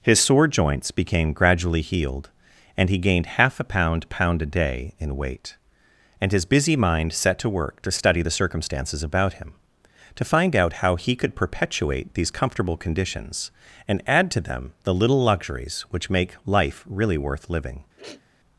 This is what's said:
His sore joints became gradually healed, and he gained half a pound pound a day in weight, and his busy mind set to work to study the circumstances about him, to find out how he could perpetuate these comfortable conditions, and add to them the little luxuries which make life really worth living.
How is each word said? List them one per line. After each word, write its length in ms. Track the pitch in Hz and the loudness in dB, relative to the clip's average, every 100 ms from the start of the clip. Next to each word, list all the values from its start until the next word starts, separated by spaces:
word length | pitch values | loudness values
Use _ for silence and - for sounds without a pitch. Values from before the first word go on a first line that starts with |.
His 160 | - 110 | 4 4
sore 280 | - 135 156 | 6 6 6
joints 420 | - 78 67 - | 4 2 0 -4
became 440 | - 90 85 80 | -4 0 0 0
gradually 480 | 73 90 87 87 82 | 4 4 4 2 -2
healed, 480 | 80 92 71 67 - _ _ _ _ | 0 -2 -2 -6 -12 _ _ _ _
and 140 | - 92 | -2 0
he 80 | 98 | 2
gained 400 | 95 90 85 - | 2 2 0 2
half 220 | 127 - | 2 2
a 40 | |
pound 460 | - 95 82 82 - | -4 0 0 0 -4
pound 320 | - 87 85 | -2 0 0
a 60 | 78 | -2
day 460 | 87 73 62 65 _ | -2 -2 -2 -10 _
in 160 | 76 | -6
weight, 420 | 69 67 65 - - _ _ _ _ _ _ | -4 -6 -8 -14 -20 _ _ _ _ _ _
and 120 | 95 | 0
his 140 | 98 | 0
busy 300 | 82 143 143 | 4 2 4
mind 380 | 151 95 80 80 | 2 4 2 0
set 240 | - 92 92 | 0 0 0
to 100 | 117 | -2
work 340 | 95 76 - | -2 -4 -6
to 80 | - | -6
study 320 | - 101 85 | 0 2 2
the 100 | 78 | 0
circumstances 720 | - 92 82 - 71 69 73 | 0 -2 -2 -6 -6 -6 -6
about 300 | 78 92 95 | -4 0 -2
him, 220 | - - - _ _ _ _ - | -4 -16 -18 _ _ _ _ -20
to 100 | - | -8
find 300 | - 160 185 | 0 2 2
out 260 | 123 87 - | 4 2 2
how 140 | 92 | 0
he 220 | 87 - 123 | 0 0 0
could 180 | - | -2
perpetuate 800 | - 90 - - - 76 67 - | -2 -4 -2 -4 -2 -2 -2 -4
these 160 | - 82 | -4 -4
comfortable 460 | - - - 90 82 | -2 -2 -2 -4 -2
conditions, 720 | 82 82 95 - 52 - - _ - - - | -2 -2 -2 -6 -10 -12 -12 _ -20 -16 -4
and 140 | 98 - | -4 0
add 240 | 147 185 | 0 2
to 100 | - | -2
them 300 | 78 62 65 _ | -4 -8 -8 _
the 80 | - | 0
little 280 | 92 117 135 | 2 4 4
luxuries 640 | 117 98 - 65 62 - - | 4 2 -2 -10 -8 -12 -8
which 200 | 87 - | -8 -2
make 280 | 92 90 - | 0 0 -6
life 400 | - 101 71 - - | 0 0 0 -4 -10
really 300 | 95 110 78 | -2 0 0
worth 320 | 69 69 - | -2 -6 -4
living. 340 | 85 67 67 - _ - - _ _ _ | -6 -6 -12 -18 _ -20 -20 _ _ _